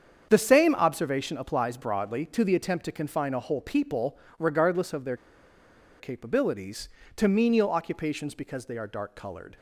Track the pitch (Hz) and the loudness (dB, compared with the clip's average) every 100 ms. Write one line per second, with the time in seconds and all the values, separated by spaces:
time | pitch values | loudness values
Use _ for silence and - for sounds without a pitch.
0 | _ _ _ 214 - 269 330 269 165 139 | _ _ _ 4 8 8 8 4 2 2
1 | 151 139 - 139 135 139 120 123 123 101 | -2 -2 -4 -8 -2 -2 -2 -4 -4 -2
2 | 104 120 156 - 202 180 - 175 - - | -2 -4 -4 0 2 2 0 -4 -6 -8
3 | 151 160 143 127 - 143 - 285 - 131 | -4 -2 -2 -4 -2 -4 0 -2 0 -2
4 | 131 - - - 160 151 170 180 170 151 | -2 -6 -20 -2 0 4 2 2 -4 -6
5 | 131 123 _ _ _ _ _ _ _ _ | -6 -8 _ _ _ _ _ _ _ _
6 | - 123 117 240 233 107 95 - - - | -12 -10 -2 0 0 -4 -8 -12 -14 -18
7 | - - 208 202 233 233 202 165 - 160 | -20 0 2 4 4 4 2 -2 -4 -4
8 | 156 147 147 - 143 135 117 117 104 107 | -4 -4 -8 -10 -10 -10 -8 -8 -8 -8
9 | 101 - 101 90 92 87 | -10 -10 -12 -12 -16 -18